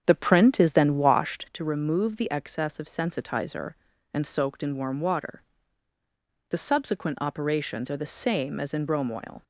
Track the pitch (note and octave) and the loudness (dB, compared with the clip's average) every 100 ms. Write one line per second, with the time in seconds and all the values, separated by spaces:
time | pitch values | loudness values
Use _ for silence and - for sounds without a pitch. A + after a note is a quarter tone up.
0 | - E3 - F3 A#3 - E3 D#3 D3 C#3+ | 4 2 6 6 8 6 4 6 4 4
1 | C#3+ - - - - - D#3 D3 D3+ E3+ | 4 4 0 -10 -14 -8 -4 -2 -2 0
2 | A3 A3 A3+ D3 - - D3+ - D3+ - | -2 -2 -4 -4 -6 -4 -4 -6 -10 -4
3 | E3+ - - A#2+ - - D2 - _ _ | -4 -4 -4 -4 -4 -8 -10 -12 _ _
4 | _ D3 D3 - C#3 - C#3+ C3+ C3 C3+ | _ -6 -4 -2 -2 -2 -6 -4 -4 -4
5 | F3 E3 - - _ _ _ _ _ _ | -2 -2 -6 -16 _ _ _ _ _ _
6 | _ _ _ _ _ E3+ - C#4+ - F#3+ | _ _ _ _ _ -6 0 0 0 -4
7 | D#3+ C#3 D3 - D3 D3+ - A#2 B2 D3 | -4 -4 -4 -2 -2 -2 -2 -6 -6 -6
8 | D3+ - A#3+ F#3+ C3+ C#3+ C#3 D3+ D3 D3+ | -6 -4 -2 0 -2 -4 -4 -4 0 0
9 | B2+ A2+ - - | -2 -6 -10 -16